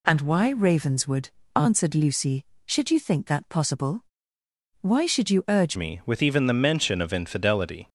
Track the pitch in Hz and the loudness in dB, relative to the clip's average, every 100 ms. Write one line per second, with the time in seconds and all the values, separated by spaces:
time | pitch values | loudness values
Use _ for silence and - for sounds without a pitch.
0 | - 156 143 170 247 269 196 165 143 131 | 2 2 2 2 2 2 2 2 0 -2
1 | - 135 139 - - - 151 214 165 156 | -2 -4 -6 -20 -6 0 2 2 0 2
2 | 151 - 139 135 - - - - 269 320 | 0 0 -4 -4 -8 -20 -6 -4 0 -2
3 | - 151 - 147 - 170 147 135 139 208 | 0 -2 0 -4 -2 -2 -2 -2 -4 -4
4 | _ _ _ _ _ _ _ _ 190 247 | _ _ _ _ _ _ _ _ 0 0
5 | 339 - 202 190 - 208 165 95 80 87 | 2 0 2 0 2 0 2 -2 -6 -6
6 | - 117 147 139 127 120 139 156 - 90 | -4 0 2 2 2 2 2 0 -2 -2
7 | 87 92 87 95 104 104 87 87 - | -2 -2 -4 -2 0 0 -2 -8 -14